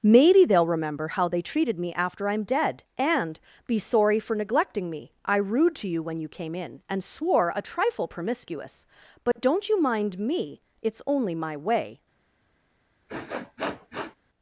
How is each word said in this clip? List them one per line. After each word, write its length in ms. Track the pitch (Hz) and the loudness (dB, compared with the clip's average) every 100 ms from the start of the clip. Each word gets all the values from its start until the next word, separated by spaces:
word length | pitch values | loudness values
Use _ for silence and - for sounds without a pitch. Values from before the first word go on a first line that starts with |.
Maybe 420 | 214 233 311 392 | 8 8 10 8
they'll 200 | 285 185 | 8 6
remember 440 | 165 165 156 147 156 | 4 0 -2 -4 -6
how 180 | - 175 | -2 0
they 140 | 175 | 0
treated 340 | - 302 254 170 | -2 -2 -2 -2
me 140 | 175 | -4
after 340 | 165 180 - 202 | -4 -4 -2 -4
I'm 160 | 214 | -2
dead, 400 | 202 269 294 131 _ - | -2 0 0 -4 _ -4
and 420 | 285 320 165 160 _ - - | 0 0 -2 -8 _ -20 -4
be 100 | 220 | -4
sorry 420 | - 226 208 214 | 2 2 4 2
for 160 | - | 0
neglecting 540 | 214 202 254 - 214 180 | -4 0 0 0 -4 -6
me, 220 | 135 120 _ | -8 -12 _
I 100 | - 202 | -2 0
rude 380 | 196 233 339 | 0 2 2
to 120 | 320 196 | 0 -4
you 140 | 165 | -4
when 180 | 160 165 | -4 -6
you 80 | 156 | -8
came 280 | - 160 | -8 -8
in, 260 | 175 147 127 - | -8 -8 -14 -6
and 140 | 196 | -6
swore 500 | - - 330 302 170 | -6 -6 0 2 2
a 60 | 202 | -2
trifle 480 | - - 453 - 175 | -6 -2 -2 -2 -8
promiscuous: 800 | - 180 247 - 160 - - - _ - _ | -6 -6 -6 -6 -10 -10 -16 -20 _ -20 _
but 180 | - 240 | -4 0
don't 260 | 254 349 415 | 2 0 0
you 120 | 427 | 0
mind 360 | 277 220 208 180 | 2 0 -2 -4
me, 440 | 220 339 151 139 _ _ | -4 -4 -6 -10 _ _
it's 220 | 226 - - | -6 -4 -2
only 280 | 285 214 | 0 0
my 220 | 165 160 151 | -2 -6 -6
way. 440 | 160 226 107 113 _ _ _ _ _ _ _ _ _ _ _ - - - - - - - _ - - _ _ _ | -2 -2 -2 -14 _ _ _ _ _ _ _ _ _ _ _ -14 -8 -10 -10 -8 -8 -8 _ -12 -12 _ _ _